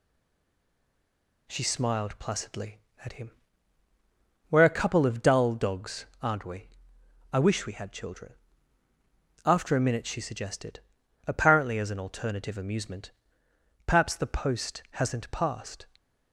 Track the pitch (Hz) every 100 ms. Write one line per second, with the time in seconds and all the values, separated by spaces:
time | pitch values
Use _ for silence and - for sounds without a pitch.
0 | _ _ _ _ _ _ _ _ _ _
1 | _ _ _ _ _ - 127 - 120 110
2 | 104 - - 107 - - 104 - _ _
3 | - - 117 _ _ _ _ _ _ _
4 | _ _ _ _ _ 151 165 - 202 180
5 | 135 117 147 131 120 113 104 95 101 -
6 | - _ 120 104 90 92 - - - -
7 | _ _ - 135 165 - - 107 101 -
8 | 87 92 - - _ _ _ _ _ _
9 | _ _ _ _ - 175 - 135 127 117
10 | - - - 110 95 - - - _ _
11 | _ _ - - 156 156 131 110 104 98
12 | 95 - 113 101 101 101 95 107 - 95
13 | - _ _ _ _ _ _ _ - 170
14 | 160 - 139 - 143 123 - - - -
15 | 131 120 - - 160 113 - - - _
16 | _ _ _